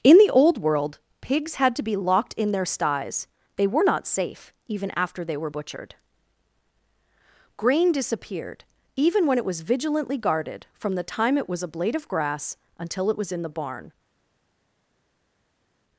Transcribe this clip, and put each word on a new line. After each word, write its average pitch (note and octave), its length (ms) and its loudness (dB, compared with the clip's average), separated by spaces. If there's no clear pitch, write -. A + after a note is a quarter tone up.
In D4+ 140 12
the G#4 140 8
Old D4+ 260 6
World D3+ 400 0
pigs D4 340 -4
had C4 200 2
to B3 80 -2
be G#3 120 -2
locked F#3 380 0
in G#3 200 -2
their F#3+ 120 -2
sties; C#3+ 640 -4
they G3 100 2
were C4 160 2
not A#3+ 240 0
safe - 480 -4
even G3 260 -6
after F3 300 -4
they D#3 120 -6
were D3+ 140 -6
butchered. - 480 -10
Grain D#4 380 2
disappeared, G3+ 720 -4
even E4 280 2
when C4+ 120 2
it A#3+ 80 -2
was F3 160 -4
vigilantly C#4 560 -2
guarded D#3+ 560 -4
from F#3+ 220 -4
the F3 100 -4
time B3 320 0
it C#4 100 -2
was F3 160 -6
a E3+ 60 -8
blade F3 260 -4
of D#4 140 -8
grass D3 480 -4
until F#3 320 -4
it - 80 -2
was G3 140 -4
in F3 120 -4
the E3 60 -6
barn. C3+ 440 -8